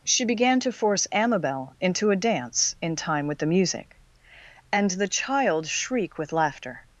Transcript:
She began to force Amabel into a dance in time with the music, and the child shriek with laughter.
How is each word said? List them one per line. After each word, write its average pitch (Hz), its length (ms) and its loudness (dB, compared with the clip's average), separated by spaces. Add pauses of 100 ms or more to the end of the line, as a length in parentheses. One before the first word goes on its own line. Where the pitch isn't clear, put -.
She - 220 2
began 247 360 4
to 254 100 -2
force 208 400 0
Amabel 156 680 0
into 185 320 2
a 202 40 4
dance 180 680 0
in 165 140 -2
time 147 320 -2
with 147 120 -4
the 151 60 -2
music, 165 500 0 (760)
and 202 180 2
the 190 180 -2
child 196 600 0
shriek 214 500 -4
with 156 160 -6
laughter. 147 540 -2 (120)